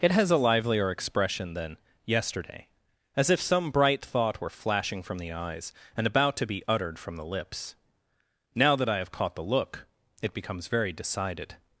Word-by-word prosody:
It 175 - +7
has 190 0 +5
a 170 - +8
livelier 115 -5 +3
expression 95 -1 -1
than 80 -2 -7 0.3
yesterday, - - -2 0.5
as 135 +3 +4
if 180 - +6
some 180 -3 +2
bright 140 -1 +4
thought 115 -4 -1
were - - -4
flashing 100 -3 -2
from 90 - -7
the 85 -1 -8
eyes 85 0 -7 0.2
and 115 0 +2
about 140 +5 +4
to - - -1
be 100 -3 -5
uttered 110 -7 0
from 85 - -10
the 80 - -9
lips. - - -7 0.8
Now 140 +4 +7
that 130 -3 0
I 105 - +2
have 95 0 -5
caught - - -3
the - - -7
look, - - -1 0.4
it - - -2
becomes 90 -1 -7
very 115 -5 +1
decided." 80 - -4
110 Hz, 185 wpm, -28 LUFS, 90-135 Hz, 0.8 s, a